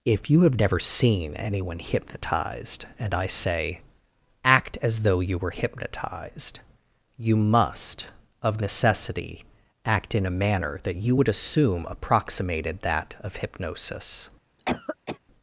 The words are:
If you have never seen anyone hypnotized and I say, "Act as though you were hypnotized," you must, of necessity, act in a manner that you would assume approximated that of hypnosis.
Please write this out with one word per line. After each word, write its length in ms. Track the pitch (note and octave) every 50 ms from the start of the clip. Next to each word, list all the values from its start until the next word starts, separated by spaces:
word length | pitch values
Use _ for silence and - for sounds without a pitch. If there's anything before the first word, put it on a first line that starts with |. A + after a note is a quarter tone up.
| _
If 260 | A#2+ A2 G2 - -
you 100 | C#3+ E3
have 180 | F3+ E3 B2+ G#2+
never 200 | G#2 F#2+ F#2 F2
seen 560 | - - - - - A#2+ G#2+ F2 E2 D2+ D2
anyone 420 | - G2 A2 G2+ G2 F2+ F2+ E2+
hypnotized 1080 | E2+ - - - - - - - - - - E2 E2 - - - - - - - - - - -
and 160 | - A#2 G2 F#2+
I 140 | F2+ F#2
say, 540 | F#2+ - - - F#2+ E2+ E2 D#2 D#2+ F2 - - - _ _ _ _ _ _ _ _ _ _ -
"Act 360 | C3 C3 B2+ - - - -
as 200 | - A#2+ A2 A2
though 180 | G#2+ G#2 F#2 F2+
you 180 | F2+ F2+ F#2
were 140 | E2+ F#2 E2+
hypnotized," 1080 | - - - - - - - - - - - - - F2 - - - D3+ - - - - _ _ _ _ _ _ _ _ _ _ _
you 200 | - A2+ A2+ A2
must, 720 | A2 G#2+ G#2+ A2 A#2 G2 C2+ - - - - - - - - - - _ _ _ _
of 180 | - A2+ G#2+ G#2+
necessity, 840 | G#2 G2 - - - A2+ G2+ - - - - F2+ F2 E2 E2 - - - _ _ _ _ _ _ _
act 300 | A#2+ A2 G2+ - - -
in 100 | G#2+ F#2+
a 60 | F#2
manner 480 | F2+ F2+ G2 G#2 G#2 F#2 E2 D2 C#2+ -
that 140 | - G2 F2
you 200 | F2+ G2+ A#2+
would 140 | B2+ C#3 C3
assume 580 | A2+ G#2 - - - - D#3 D3+ A#2 F2+ E2+ E2 -
approximated 920 | G2+ - - - B2 G#2+ - - - - G2+ F2 E2+ D#2+ D#2+ D#2+ E2 -
that 340 | - F2 D#2+ D#2+ - - - -
of 160 | - F#2+ -
hypnosis. 920 | - - - - - F2 D#2+ D#2+ - - - - - - - - - - - - _ _ _ _ - - - - - - - D#4 _ _ - - _ _ _ _ _